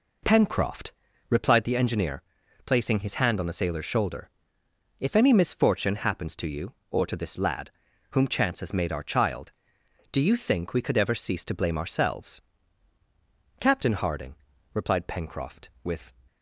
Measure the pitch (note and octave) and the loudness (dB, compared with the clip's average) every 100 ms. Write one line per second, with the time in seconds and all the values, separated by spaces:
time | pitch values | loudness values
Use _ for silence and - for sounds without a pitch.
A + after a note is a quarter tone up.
0 | _ _ - A3 G#3+ - D#2 - - _ | _ _ 2 4 4 2 -2 -4 -14 _
1 | _ _ _ A#2 - A#2 A2+ B2 B2 A2+ | _ _ _ 0 4 4 4 0 0 2
2 | E2 C#2 _ _ _ _ - B2+ - G#2+ | -2 -4 _ _ _ _ -2 0 2 0
3 | G2+ - B2 G#2 F2 - F2+ D#2+ - A#2 | 0 0 0 0 -2 -2 -2 -2 -2 -2
4 | G2 D2+ - _ _ _ _ _ _ _ | -2 -6 -14 _ _ _ _ _ _ _
5 | C3+ G#3 C4+ A3+ F3 - B2+ F#2 G2 G#2 | 0 4 6 6 4 4 2 4 -2 -2
6 | A2 F#2+ E2 - D#2+ C#2+ F#2+ _ _ F#2+ | -4 -4 -6 -6 -6 -6 -8 _ _ -2
7 | F2+ E2+ E2+ - F#2 C#2+ D2 _ _ _ | -2 -4 -6 -2 -2 -4 -10 _ _ _
8 | _ C3+ C3+ - G2 F2 F2 F#2+ E2+ D2+ | _ 0 0 0 -2 -2 -4 -2 -2 -4
9 | - B2+ G#2 B1+ - _ _ _ _ _ | -2 0 0 -2 -12 _ _ _ _ _
10 | _ C#3 D#3 A#3 - F2+ F2 B2+ - A#2 | _ 0 2 0 0 -2 0 -2 0 0
11 | G2+ A#2 - F2 - F2 F2+ D#2+ E2+ - | 2 0 -2 -4 -4 -2 0 0 -2 -2
12 | G#2 G#1 - - _ _ _ _ _ _ | -2 -2 -10 -10 _ _ _ _ _ _
13 | _ _ _ _ _ _ C4 C4+ A#2+ G2+ | _ _ _ _ _ _ 0 2 0 0
14 | F2+ D2 C2+ - _ _ _ A2 - F#2 | -2 -4 -10 -16 _ _ _ -6 0 0
15 | - F#2 D#2+ - C2 - - _ F2 E2 | 0 -8 -6 -8 -10 -12 -20 _ -6 -6
16 | - _ _ _ | -8 _ _ _